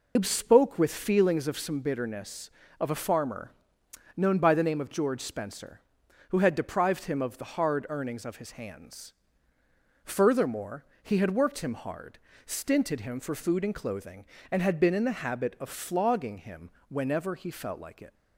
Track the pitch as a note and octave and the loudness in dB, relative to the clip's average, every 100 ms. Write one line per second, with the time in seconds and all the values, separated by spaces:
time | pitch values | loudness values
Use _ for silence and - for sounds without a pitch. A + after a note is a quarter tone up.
0 | _ A3+ F#3+ - - A#3+ C4+ - D#3 - | _ -2 0 -4 8 8 8 2 0 2
1 | - G3+ F#3 E3 C#3 C#3 - C#3+ C#3 B2 | 2 6 6 4 -2 -4 -4 -2 -2 -2
2 | A#2 G#2 G2 - - _ - - C#3 D3+ | -4 -6 -10 -14 -16 _ -20 -6 -2 -2
3 | - E3 C#3 F2 - _ _ _ _ - | 2 0 0 -6 -12 _ _ _ _ -20
4 | - - F#3+ F#3+ E3 D#3 E3 D3+ C3+ - | -14 0 2 6 6 6 4 0 -4 -2
5 | C#3+ B2+ - - G2+ - - - _ _ | -2 -2 -6 -8 -10 -10 -16 -18 _ _
6 | _ _ - F#3 F#3+ D#3 - G3 F3+ F#3 | _ _ -2 4 4 2 -2 0 2 0
7 | - C#3 B2+ - - - D#3+ D3 - D3+ | -2 -2 -4 -6 -10 -2 0 0 -4 -6
8 | C3 A#2 A#2+ - A#2 - A2 E2+ B1+ - | -6 -6 -10 -12 -16 -12 -14 -14 -18 -18
9 | - _ _ _ _ _ _ _ _ _ | -18 _ _ _ _ _ _ _ _ _
10 | - - G3+ B3+ D#3+ A2 G2 C#3 _ _ | -8 4 4 6 0 -2 -8 -12 _ _
11 | - G3 G3 G3 C#4+ - D3+ A2 - E2+ | -2 0 2 2 0 -2 -8 -6 -10 -12
12 | C#2+ - _ - - - - C#4 - C3+ | -14 -20 _ -20 -10 -8 0 2 2 -4
13 | G#2+ B2+ - D3+ - F3+ G3+ G#3 B2 G2 | -6 -8 -6 -4 0 0 -2 -4 -4 -4
14 | F2+ F#2+ - - - F#3 F#3 D#3+ F3 F#3+ | -8 -18 -20 -20 -4 0 0 4 4 4
15 | A#3+ G#3+ C3 B2 B2 - C#3 - - F3 | 0 -2 -4 -2 -4 -4 -12 -10 -4 0
16 | G#3+ A#3+ B2 G2+ A2+ E2 E2+ _ _ C3+ | 2 0 -4 -10 -14 -16 -16 _ _ -4
17 | C3 D3+ F3+ F3 F3+ - A2 E2 E2 - | 0 -2 -2 -8 -10 -8 -8 -8 -12 -18
18 | G2 _ _ | -20 _ _